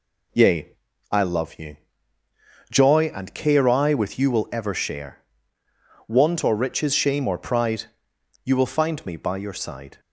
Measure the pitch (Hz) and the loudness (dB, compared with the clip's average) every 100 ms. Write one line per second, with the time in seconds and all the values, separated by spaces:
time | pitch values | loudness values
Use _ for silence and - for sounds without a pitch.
0 | _ _ _ 117 110 82 71 _ _ _ | _ _ _ 4 4 4 -6 _ _ _
1 | _ 104 92 85 80 - 78 73 _ _ | _ 0 0 -2 -4 -10 -14 -14 _ _
2 | _ _ _ _ _ - _ - 135 156 | _ _ _ _ _ -20 _ 2 4 4
3 | 160 92 92 - 151 143 127 127 147 143 | 0 -6 -12 -4 2 2 4 2 2 0
4 | 101 - 135 120 - 117 104 92 - 73 | -2 -2 0 0 -2 -4 -4 -4 -6 -8
5 | 71 - _ _ _ _ _ _ _ - | -10 -16 _ _ _ _ _ _ _ -20
6 | - 117 156 175 131 107 127 - 151 - | 0 2 4 2 0 0 -2 -2 -2 0
7 | 143 143 123 87 - 120 117 110 - _ | 0 0 -2 -4 -2 0 0 -4 -8 _
8 | _ _ _ _ - 131 127 - 156 160 | _ _ _ _ -2 0 2 0 -2 -4
9 | - 82 90 95 101 92 - 67 69 - | -8 -6 -6 -4 -6 -8 -10 -10 -14 -20
10 | _ | _